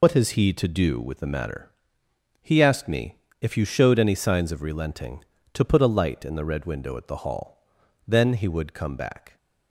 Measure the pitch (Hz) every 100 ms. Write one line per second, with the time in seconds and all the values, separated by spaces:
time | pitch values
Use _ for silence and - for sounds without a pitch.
0 | 170 139 110 - 98 90 90 82 85 60
1 | 60 67 71 69 53 50 - _ _ _
2 | _ _ _ _ - 156 143 135 - 71
3 | 55 _ _ _ 110 - 101 - 127 117
4 | 110 95 - 90 85 78 76 76 78 -
5 | 62 62 _ _ _ - 127 156 131 104
6 | 80 - 69 78 76 78 85 71 67 60
7 | - - - 58 - _ _ _ _ _
8 | - 113 123 120 95 82 76 - 76 65
9 | 53 - - _ _ _ _